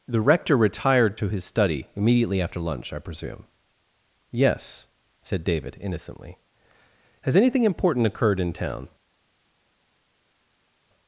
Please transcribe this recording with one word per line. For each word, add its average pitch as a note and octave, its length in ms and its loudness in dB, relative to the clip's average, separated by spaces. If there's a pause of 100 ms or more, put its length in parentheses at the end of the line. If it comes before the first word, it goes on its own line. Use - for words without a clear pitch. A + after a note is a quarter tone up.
"The A#2 140 0
rector C#3+ 360 4
retired A2+ 600 2
to G#2 120 -2
his G2 160 -4
study F2+ 520 -2
immediately G#2 460 2
after F2 180 -4
lunch, D#2+ 340 -6
I D2+ 60 -8
presume?" D2+ 480 -12 (800)
"Yes," - 600 -2 (340)
said F2 200 -4
David D#2 380 -2
innocently. - 560 -10 (840)
"Has C3+ 160 2
anything B3 260 4
important E3 420 2
occurred G#2 360 0
in F2 100 0
town?" C2+ 380 -6 (2250)